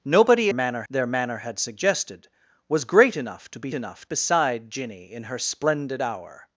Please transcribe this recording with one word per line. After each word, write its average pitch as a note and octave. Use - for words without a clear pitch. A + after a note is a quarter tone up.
Nobody A3
manner, A#2+
their C3
manner A#2+
had A2
suggested, A#2
was C#3+
great G#3+
enough A2+
to -
be C3
enough A2
beside C#3
Jinny G#2
in A#2
her A#2
splendid C#3+
hour. F#2